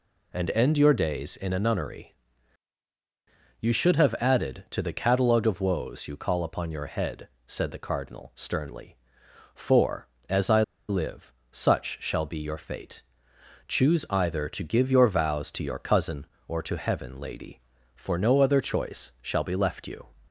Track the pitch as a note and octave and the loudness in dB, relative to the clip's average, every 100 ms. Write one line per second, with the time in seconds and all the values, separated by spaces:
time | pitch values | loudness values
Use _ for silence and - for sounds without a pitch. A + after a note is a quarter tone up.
0 | _ _ _ F2+ F2 A2+ C3 D3 D3 A#2 | _ _ _ -4 0 2 2 6 4 4
1 | D#2+ C#2 C#2+ - F#2+ F#2 A2 G2+ C2+ - | 2 -2 -6 -6 -2 0 0 0 -2 -8
2 | - _ _ _ _ _ _ _ _ _ | -16 _ _ _ _ _ _ _ _ _
3 | _ _ _ _ _ _ A2+ A#2 E3+ D#3 | _ _ _ _ _ _ -2 2 2 4
4 | C#3+ - B2 B2+ C#2+ - - - F2 - | 4 2 2 2 0 -6 -6 -4 -4 -2
5 | A#2 B2+ B2 A#2 A2 F#2 F#2+ E2 B1+ B1 | 2 4 4 4 2 0 0 0 -4 -10
6 | - D2 - F2+ E2+ - E2+ D#2 D2 - | -10 -6 -2 -2 -2 -4 -4 -4 -6 -4
7 | E2+ A#1 - _ - - D#2+ D2 - D2+ | -4 -6 -16 _ -10 -4 -4 -4 -4 -4
8 | C2+ A1 - - - E2+ C#2+ A#1 G#1 _ | -4 -14 -16 -10 -4 -4 -4 -10 -14 _
9 | _ _ _ - - - - C3 C2 G1+ | _ _ _ -20 -20 -20 2 4 4 -4
10 | - _ - G2 G2 A2 A2 _ - G2 | -12 _ -2 0 4 2 2 _ -4 -2
11 | D2 - - _ _ - - G2+ - - | -2 -6 -20 _ _ -2 2 2 0 -8
12 | - F2 D#2+ D#2+ D2+ D2+ - B1 - - | -4 -2 -2 -4 -6 -6 -8 -10 -10 -18
13 | _ _ _ _ - - - - C3+ E3+ | _ _ _ _ -20 -20 -6 2 2 2
14 | - G2 F2 D#2+ D2 - D#2 A2+ C3 C3 | 0 0 0 -2 -4 -6 0 0 4 6
15 | A#2+ F2 D#2 D2+ D2 - C#2 C2 - G2+ | 6 4 0 -2 -4 -6 -4 -6 2 2
16 | E2+ D2 - _ - E2 - F2 - F#2 | 2 -6 -10 _ -6 -6 -4 -4 -2 -4
17 | B1+ C2+ C#2 A#1 G1+ - _ _ _ _ | -6 -10 -10 -10 -14 -16 _ _ _ _
18 | - F2 G#2 C#3 C3+ C#3 - F2 B1 - | -4 0 2 4 4 2 0 -2 -2 -8
19 | - _ - E2+ D2+ F#2 F#2+ - - G#1 | -10 _ -4 -2 -2 0 0 -2 -12 -12
20 | - - _ | -14 -20 _